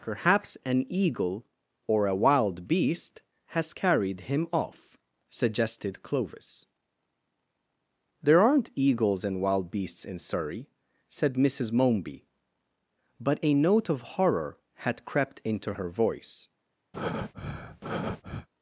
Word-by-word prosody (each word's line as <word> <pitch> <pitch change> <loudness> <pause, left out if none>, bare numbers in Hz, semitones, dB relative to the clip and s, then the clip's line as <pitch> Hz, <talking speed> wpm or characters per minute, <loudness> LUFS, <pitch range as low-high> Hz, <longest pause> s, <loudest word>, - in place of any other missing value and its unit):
"Perhaps 175 - +2
an 130 0 +1
eagle 120 - -1 0.4
or 105 -2 +2
a 95 - +1
wild 100 -6 +3
beast 170 0 0 0.3
has 165 -1 -1
carried 95 - +1
him 140 - -1
off," 165 - -4 0.3
suggested 110 -3 -2
Clovis. - - -5 1.6
"There 155 +4 +8
aren't 255 +3 +5
eagles 115 -8 +2
and 95 -2 -2
wild 95 -2 0
beasts 95 -4 -4
in - - -8
Surrey," - - -4 0.4
said 140 -4 -1
Missus 130 -4 +2
Momeby, 120 -6 +1 1.0
but 145 +2 0
a 150 -2 +3
note 185 +10 +4
of 155 +3 -4
horror 185 -2 +1 0.2
had - - -4
crept - - -1
into 110 -1 -3
her 100 -3 -6
voice. 110 +6 -2
125 Hz, 110 wpm, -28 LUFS, 100-160 Hz, 1.6 s, There